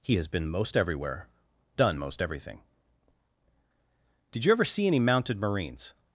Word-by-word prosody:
He 125 - +1
has 85 -6 -2
been 80 -2 -4
most 100 +7 -3
everywhere, 75 -6 -2 0.5
done 70 - +3
most 70 -1 -6
everything. - - -7 1.7
Did 115 - -4
you - - +8
ever 225 0 +5
see 205 -2 +2
any 160 -9 +4
mounted 125 -2 +2
marines? 100 - -5
100 Hz, 145 wpm, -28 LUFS, 80-125 Hz, 1.7 s, you